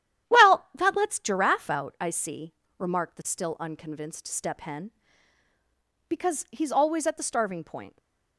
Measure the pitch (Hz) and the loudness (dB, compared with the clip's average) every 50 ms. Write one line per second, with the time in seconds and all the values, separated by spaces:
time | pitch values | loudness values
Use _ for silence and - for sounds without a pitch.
0 | _ _ _ _ _ _ 466 480 440 392 370 - - _ - - 349 392 370 403 | _ _ _ _ _ _ 8 10 10 10 8 4 2 _ -2 2 2 2 4 2
1 | 415 427 - - - - 196 185 190 254 349 - - - 151 143 143 127 _ _ | -2 0 -2 -8 -4 -2 0 2 2 2 2 0 -2 -4 -4 -4 -4 -8 _ _
2 | 180 185 - - - 165 139 131 156 160 _ _ _ _ _ _ 190 175 180 175 | -6 -4 -4 -4 -6 -6 -8 -10 -12 -14 _ _ _ _ _ _ -4 -2 -2 -2
3 | 165 - _ - - - - - 190 165 156 - 165 160 156 - - 156 151 147 | -2 -4 _ -12 -8 -8 -6 -4 -4 -6 -4 -6 -8 -10 -10 -10 -10 -12 -10 -8
4 | 151 160 - - _ - - - - 175 147 - - 160 143 147 180 220 _ _ | -10 -12 -12 -14 _ -10 -10 -6 -6 -6 -8 -6 -10 -10 -8 -8 -10 -12 _ _
5 | _ _ _ _ _ _ _ _ _ _ _ _ _ _ _ _ _ _ _ _ | _ _ _ _ _ _ _ _ _ _ _ _ _ _ _ _ _ _ _ _
6 | _ _ 339 - - 370 311 - - _ - - 320 269 254 269 294 311 330 320 | _ _ -6 -2 -2 -2 -2 -2 -8 _ -6 -4 -4 0 2 2 2 2 0 0
7 | 277 320 311 320 302 - - 240 220 196 185 170 156 - - 135 101 87 _ _ | -2 -2 -4 -4 -8 -4 -2 -2 -2 -2 -4 -8 -10 -12 -12 -14 -14 -14 _ _
8 | _ _ _ _ _ _ _ | _ _ _ _ _ _ _